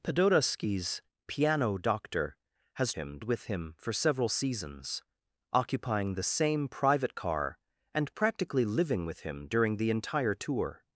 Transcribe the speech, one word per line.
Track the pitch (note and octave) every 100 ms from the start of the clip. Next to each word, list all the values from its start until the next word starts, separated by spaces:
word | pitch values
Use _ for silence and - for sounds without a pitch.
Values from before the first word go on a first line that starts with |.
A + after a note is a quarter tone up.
Paderewski's | - D3 F#3+ F3 - - G#2 G2 F2+ - _ _ -
"piano | - D3+ D3+ A#2+ G2
doctor" | A2+ G#2+ - F2 D2 - _ _ _
has | - B2+
him | - C#2+ D2
with | G#2 A#2+
him | - F#2+ D#2+ D#2+
for | -
several | A2 D#3 C3 A#2
seasons, | - C3+ A#2 D2+ C#2 C2+ - _ _ _ _ _
occupying | B2 - B2+ B2+ G#2 G2
the | F#2
same | - - D#3 D3+ C#3
private | - C3+ C#3+ B2+
car | - F#2 D#2 C#2 - _ _ _
and | D3+ D3
practically | - A3 - F3 C3+
living | A2 A2+ E3 G#2
with | E2 D#2+
him | E2 C#2+ C#2+
during | A2+ A2 G#2
the | A2
entire | A2 - D3+ A#2+
tour. | G2+ - B2+ D2+ - _